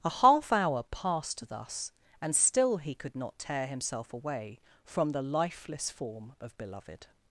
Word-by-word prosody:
A 165 - +1
half 270 - +7
hour 165 - +3
passed 170 +1 -4
thus, - - -7 0.3
and 155 -1 -1
still 255 - +7
he 150 -5 -8
could 140 +1 -11
not 125 -2 -8
tear 135 -4 -4
himself 130 -4 -5
away 120 -4 -7 0.2
from 160 -3 -1
the 140 -2 -3
lifeless 155 +1 -2
form 110 +2 -11
of 120 -2 -14
beloved. 100 -3 -13
145 Hz, 155 wpm, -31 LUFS, 120-165 Hz, 0.3 s, half